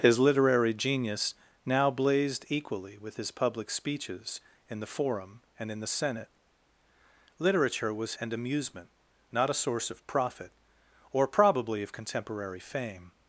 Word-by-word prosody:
His 120 -1 +8
literary 130 -4 +6
genius 115 -1 0 0.3
now 135 +2 +4
blazed 140 -1 +2
equally 100 -9 -4
with 105 +1 -13
his 110 -4 -2
public 115 -4 -2
speeches 145 -11 -4 0.3
in 110 - -8
the 110 - -7
Forum 115 -5 -4 0.2
and 110 -1 -6
in 110 0 -7
the 110 - -7
Senate. 115 -2 -1 1.1
Literature 175 - +2
was 110 +1 -4
and 115 0 -3
amusement, 125 -6 -4 0.4
not - - +3
a - - +1
source - - +1
of - - -13
profit, - - -2 0.6
or 135 0 +4
probably 125 - +4
of 100 - -6
contemporary 105 -4 -6
fame. 95 -6 -8
115 Hz, 140 wpm, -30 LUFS, 105-135 Hz, 1.1 s, His